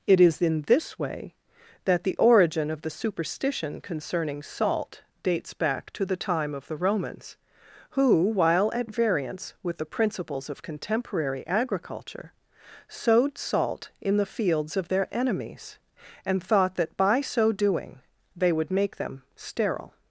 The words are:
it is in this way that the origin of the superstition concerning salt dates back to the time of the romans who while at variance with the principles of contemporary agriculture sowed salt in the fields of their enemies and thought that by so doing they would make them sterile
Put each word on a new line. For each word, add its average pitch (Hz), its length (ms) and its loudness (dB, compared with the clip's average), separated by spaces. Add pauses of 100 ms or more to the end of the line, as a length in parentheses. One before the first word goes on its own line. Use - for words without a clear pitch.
it 190 120 8
is 175 220 6
in 160 220 2
this - 340 2
way 143 380 -6 (500)
that 180 180 2
the - 140 -2
origin 170 540 6
of 156 100 -6
the 165 80 -6
superstition 165 920 -4
concerning 156 600 -4
salt - 580 -4 (220)
dates 175 300 -2
back - 400 -2
to 196 120 -4
the 180 120 -4
time 156 360 -4
of 139 140 -10
the 160 80 -6
romans 170 640 -4 (540)
who 240 320 4
while 190 500 2
at 233 160 -4
variance 175 720 -2
with 170 160 -4
the 156 80 -4
principles - 640 -4
of 143 140 -8
contemporary 151 800 -4
agriculture - 880 -4 (540)
sowed 240 500 2
salt - 540 -2 (100)
in 202 160 0
the 202 80 2
fields 160 500 0
of 185 120 -2
their 190 240 0
enemies 196 680 -4 (480)
and 190 180 -2
thought 190 340 2
that 165 200 -2
by 208 240 2
so 220 300 0
doing 196 480 -2 (360)
they 180 160 2
would 156 200 0
make 196 240 0
them 135 260 -8 (140)
sterile - 580 -4 (180)